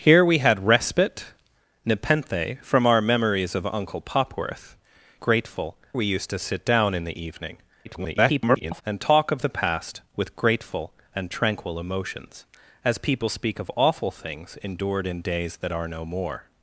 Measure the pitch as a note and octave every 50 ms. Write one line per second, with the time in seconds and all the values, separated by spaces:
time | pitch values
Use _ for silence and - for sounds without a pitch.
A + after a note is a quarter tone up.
0 | - D#3 D#3 F3 F3+ E3+ E3+ D3 B2 B2+ A2 F#2+ G2 G#2 A2+ A#2+ - - - -
1 | F#3 - - - - - - _ _ _ _ _ _ _ _ _ _ A#2 A2 G#2
2 | - - D#3 D3+ - - G2 F2 E2 - B2 - - - - B2+ A#2+ A#2+ A#2 A2+
3 | G#2+ A2 A#2+ A#2+ A2+ A2 G2+ F#2+ F#2 F2 - F#2+ F2 G2+ - G#2+ G2 - - F2
4 | - - - C#3 C3 - - - - - - - - - - _ _ _ _ _
5 | _ _ _ _ - A#2+ A2+ A#2 - - - - E2 D#2 - _ _ _ - C3
6 | G#2+ G2+ F#2+ F2+ - - G2+ F#2 - - G#2 F#2 _ - A#2+ A#2 G#2+ G2+ F#2 F2
7 | E2+ E2 - F2 E2 E2 - - E2 D#2 - - _ _ _ _ _ - - -
8 | F#2 D#2+ - - A2 A#2 D3 C3+ - A#2 B2+ - - E2 E2 - _ A2 G#2 G2
9 | - - D3+ D3+ D3+ - D3+ B2+ - - - - - F2 E2+ D#2+ - - - -
10 | _ _ _ - G2 - _ - - A2+ A2+ A2 - - - E2+ D#2 - _ _
11 | _ _ _ G2 F#2 F2 - - - A2 G#2+ - - F2+ E2 E2 E2+ F2+ F#2+ F#2+
12 | F#2 - - - - _ - - - _ _ - - - _ _ _ B2 A2+ -
13 | - - C3+ A#2+ A2+ A2 - - - A2 G#2 - F#2+ - - - C3 D3+ D#3 -
14 | A#2 G2 - - - E2 D2+ D2 E2+ - - - - G2 F#2 F2 G2 G2 G2 G2
15 | F#2 F#2 F2 F2 E2+ F#2 F2 E2+ E2+ E2 - _ - F2 E2+ E2+ E2+ E2 E2 D#2+
16 | E2 D#2+ E2+ F#2+ F#2 D#2 C2 - - _ _ _